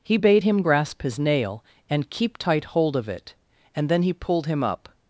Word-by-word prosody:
He 220 +2 +2
bade 210 -1 +6
him 205 -1 +2
grasp 150 -4 +1
his 130 -5 -5
nail 130 -8 -1 0.3
and 145 -1 -2
keep 235 0 -3
tight 155 -4 0
hold 160 -4 0
of 120 -5 -3
it; - - -10 0.4
and 150 0 -2
then 170 +1 +3
he 180 0 +1
pulled 170 -2 -2
him 155 -3 -2
up. - - -4
155 Hz, 210 wpm, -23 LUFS, 145-185 Hz, 0.4 s, bade